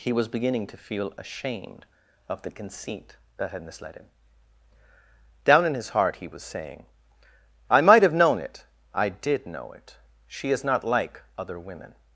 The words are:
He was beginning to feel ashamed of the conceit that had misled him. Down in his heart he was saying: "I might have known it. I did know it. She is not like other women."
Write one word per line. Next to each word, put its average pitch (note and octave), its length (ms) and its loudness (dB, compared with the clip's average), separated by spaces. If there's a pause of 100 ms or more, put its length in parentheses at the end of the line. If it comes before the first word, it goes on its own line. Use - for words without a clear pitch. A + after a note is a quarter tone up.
He B2 100 -2
was A#2 160 0
beginning A#2 380 -2
to G#2 120 -18
feel G2+ 380 -6
ashamed - 720 -10 (420)
of - 140 -6
the F2+ 80 -8
conceit - 680 -12 (200)
that G2 140 -6
had F#2+ 100 -10
misled D#2+ 320 -16
him. - 140 -20 (1400)
Down D#3 180 8
in D#3+ 120 0
his A#2 140 -8
heart F#2+ 260 2
he F2+ 120 -12
was D#2+ 140 -14
saying: D2+ 460 -14 (840)
"I C3 120 8
might G3+ 200 10
have F#3 100 6
known D#3 280 4
it. - 260 -12 (300)
I G#2 140 0
did B2+ 360 -4
know C2 280 -10
it. - 240 -20 (300)
She - 220 -8
is C3 140 0
not C3+ 200 0
like A2+ 380 -2 (160)
other F2+ 220 -8
women." F2 340 -14 (220)